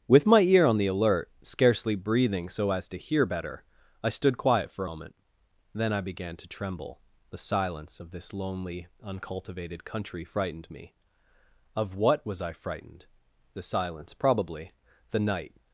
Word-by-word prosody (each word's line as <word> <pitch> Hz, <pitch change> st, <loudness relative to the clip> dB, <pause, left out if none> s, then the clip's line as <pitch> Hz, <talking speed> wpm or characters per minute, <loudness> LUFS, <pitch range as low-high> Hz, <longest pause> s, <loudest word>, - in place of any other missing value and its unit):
With 135 Hz, +4 st, +9 dB
my 220 Hz, 0 st, +10 dB
ear 185 Hz, -2 st, +8 dB
on 115 Hz, -7 st, +5 dB
the 100 Hz, -1 st, +2 dB
alert, 100 Hz, +3 st, +2 dB
scarcely 115 Hz, -3 st, +3 dB
breathing 100 Hz, -2 st, +1 dB
so 100 Hz, +1 st, -1 dB
as 95 Hz, -1 st, -2 dB
to 90 Hz, -, -8 dB
hear 145 Hz, +8 st, +2 dB
better, 85 Hz, -6 st, -6 dB, 0.4 s
I -, -, +2 dB
stood 140 Hz, -4 st, +2 dB
quiet 120 Hz, -8 st, +2 dB
for 95 Hz, -, -5 dB
moment. 80 Hz, -2 st, -11 dB, 0.6 s
Then 110 Hz, 0 st, 0 dB
I 100 Hz, -, 0 dB
began 90 Hz, -3 st, -8 dB
to -, -, -16 dB
tremble, 95 Hz, -3 st, -8 dB, 0.3 s
the -, -, -12 dB
silence 90 Hz, -6 st, -3 dB
of 85 Hz, 0 st, -15 dB
this 90 Hz, +3 st, -10 dB
lonely, 95 Hz, -3 st, -7 dB, 0.2 s
uncultivated 95 Hz, -3 st, -9 dB
country 100 Hz, -6 st, -7 dB
frightened 90 Hz, -4 st, -5 dB
me. -, -, -16 dB, 0.8 s
Of 110 Hz, -3 st, -2 dB
what 110 Hz, +9 st, +3 dB
was 100 Hz, -3 st, -6 dB
I 85 Hz, -2 st, -5 dB
frightened? 80 Hz, -, -11 dB, 0.5 s
The -, -, -9 dB
silence 85 Hz, -5 st, -2 dB
probably... -, -, 0 dB, 0.4 s
the 110 Hz, -, 0 dB
night 100 Hz, -4 st, -2 dB
95 Hz, 160 wpm, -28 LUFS, 90-110 Hz, 0.8 s, my